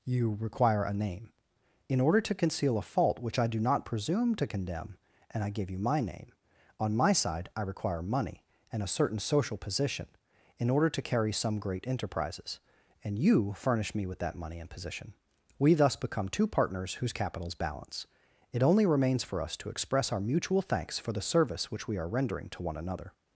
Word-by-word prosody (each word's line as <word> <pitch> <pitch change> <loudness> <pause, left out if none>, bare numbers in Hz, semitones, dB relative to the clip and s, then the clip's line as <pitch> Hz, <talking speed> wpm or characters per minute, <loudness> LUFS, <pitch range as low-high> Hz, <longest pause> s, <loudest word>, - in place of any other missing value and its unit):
You 120 -4 +1
require 110 -1 +3
a 100 0 -2
name, 105 +1 -4 0.6
in 130 -1 +2
order 160 +12 +6
to 210 - -1
conceal 150 - +1
a 100 - -9
fault - - +3
which 120 -1 -4
I 120 - +4
do 115 -1 -1
not 115 +3 +2
presume 175 - +1
to - - -1
condemn, 90 -2 -6 0.3
and 110 - -3
I 100 - -2
give 100 -3 -4
you 95 - -6
my 100 - +1
name. - - -7 0.5
On 110 0 0
my 200 - +6
side 85 - +1
I 110 - -3
require 95 -4 -3
money, 120 +10 -3 0.3
and 110 - -2
a 100 - -4
certain 105 +4 +1
social 115 0 +1
position, 105 +8 -1 0.5
in 120 +1 +1
order 150 +5 +5
to 135 -3 -4
carry 110 -3 +1
some 105 0 0
great 95 -1 -5
enterprises, 120 -8 -4 0.4
and 105 0 -4
you 170 - +5
furnish 110 -3 0
me 105 -3 -2
with 95 - -8
that 85 - -3
money 85 -1 -9
and 85 +1 -13
position. - - -9 0.5
We 150 +5 +8
thus 145 -6 +5
become 105 -3 -4
two 215 - +2
partners 95 - 0
whose 125 -2 -3
capitals 85 +1 -4
balance. 80 - -6 0.4
It 125 - +1
only 195 +8 +7
remains 130 -6 +4
for - - -4
us - - -4
to - - -8
express 135 -2 0
our - - -1
mutual 170 - +1
thanks - - -2
for 115 - -4
the 105 - -3
service 165 - +2
which - - -7
we - - -2
are 80 - -4
rendering 130 +7 -2
to - - -10
one 80 -3 -4
another." 90 +2 -7
110 Hz, 200 wpm, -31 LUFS, 95-135 Hz, 0.6 s, We